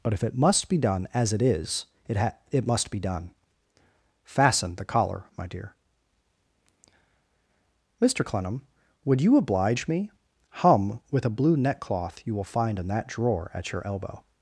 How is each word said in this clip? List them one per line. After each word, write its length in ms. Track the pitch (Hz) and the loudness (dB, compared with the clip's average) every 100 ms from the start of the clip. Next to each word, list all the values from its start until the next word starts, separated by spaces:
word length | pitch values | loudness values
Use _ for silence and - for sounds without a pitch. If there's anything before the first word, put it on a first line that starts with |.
But 100 | - | -2
if 100 | 101 | -2
it 120 | 113 | -2
must 320 | 123 156 202 - | 2 2 2 0
be 100 | 180 | 0
done 300 | 123 95 92 | 0 0 -2
as 180 | 123 113 | -2 0
it 80 | 104 | 2
is, 440 | 127 82 78 - - _ - | 2 0 -2 -8 -8 _ -6
it 100 | 104 | -2
ha 140 | 117 - _ | -2 -4 _
it 160 | 143 107 | -4 0
must 220 | 117 - | -2 -2
be 100 | 104 | -6
done. 320 | 92 90 87 _ _ _ _ _ _ _ _ _ | -6 -6 -10 _ _ _ _ _ _ _ _ _
Fasten 520 | - - 135 - 92 | -6 4 4 4 -4
the 100 | 87 | -8
collar 400 | 92 117 95 92 - - | -2 -2 0 -4 -12 -12
my 100 | 90 | -10
dear. 280 | 92 101 _ _ _ _ _ _ _ _ _ _ _ _ _ _ _ _ _ _ _ _ _ _ _ | -10 -14 _ _ _ _ _ _ _ _ _ _ _ _ _ _ _ _ _ _ _ _ _ _ _
Mister 240 | 254 - | 0 0
Clennam, 380 | - 104 92 123 _ _ _ _ | -2 -2 -2 -6 _ _ _ _
would 180 | 139 131 | 0 4
you 140 | 180 285 | 6 4
oblige 520 | 156 95 98 120 - | 4 2 2 0 -2
me 220 | 165 208 _ _ _ _ | -4 -4 _ _ _ _
hum 520 | - 180 120 98 113 _ | 4 6 6 2 -6 _
with 140 | 135 120 | 0 0
a 40 | |
blue 260 | 107 147 156 | 2 2 4
neckcloth 720 | 131 135 - 95 90 - - | 2 -2 -4 -4 -4 -8 -6
you 80 | |
will 100 | 104 | -4
find 360 | 95 117 113 98 | -2 -2 0 -2
in 80 | 87 | -2
that 200 | 107 - | -4 -4
drawer 440 | - 120 92 85 | -2 0 0 -4
at 180 | 92 - | -8 -8
your 140 | 90 101 | -8 -6
elbow. 380 | 98 - - _ _ | -6 -8 -12 _ _